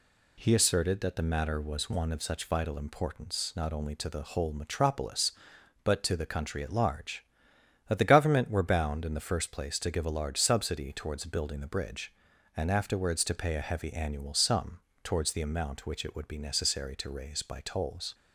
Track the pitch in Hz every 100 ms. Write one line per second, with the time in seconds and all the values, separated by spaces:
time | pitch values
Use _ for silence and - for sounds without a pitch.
0 | _ _ _ - - 113 - 90 82 98
1 | 92 - 80 80 78 76 76 76 - 87
2 | 80 78 - 82 - 82 80 73 73 -
3 | 85 - 82 - - 87 80 78 73 73
4 | 85 76 73 - 80 73 73 - 139 -
5 | 58 - - - - - - _ - 101
6 | - 85 80 82 73 73 71 107 107 71
7 | - - _ _ _ _ _ _ - 101
8 | 101 143 147 143 120 104 87 87 76 78
9 | 80 76 - 85 - - 71 - 87 87
10 | 80 78 73 67 - 117 - 78 69 -
11 | 80 71 82 85 73 71 71 95 69 -
12 | - _ _ _ _ - 82 101 - 101
13 | 90 82 - - 87 76 - 85 78 -
14 | 76 71 69 - - 113 - 85 _ _
15 | - 87 76 - 76 80 76 67 - 76
16 | - - - 76 73 - - - 69 69
17 | 69 69 69 76 - 67 - 95 78 -
18 | - - _